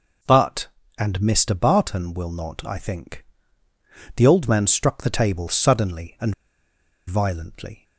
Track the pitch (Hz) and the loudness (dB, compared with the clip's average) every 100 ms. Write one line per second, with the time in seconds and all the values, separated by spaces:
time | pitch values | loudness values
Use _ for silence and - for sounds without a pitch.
0 | _ _ - 131 101 - - _ _ - | _ _ 4 4 4 -4 -12 _ _ -6
1 | 104 92 104 104 - 92 123 196 - 98 | -4 0 0 0 0 0 2 2 0 -6
2 | 87 87 85 85 80 - - 98 - 87 | -6 -6 -8 -6 -8 -10 -10 -8 -8 -10
3 | - - - _ _ _ _ _ _ - | -12 -18 -20 _ _ _ _ _ _ -20
4 | - - 123 180 120 107 101 - 135 - | -14 4 6 6 4 0 2 0 0 -2
5 | 120 - 110 87 85 - - 117 98 85 | -4 0 0 0 -4 0 2 2 0 -4
6 | 85 _ 110 95 _ _ _ _ _ _ | -12 _ -4 -4 _ _ _ _ _ _
7 | - 98 101 82 82 - - - _ | -6 -2 -2 -4 -10 -14 -16 -16 _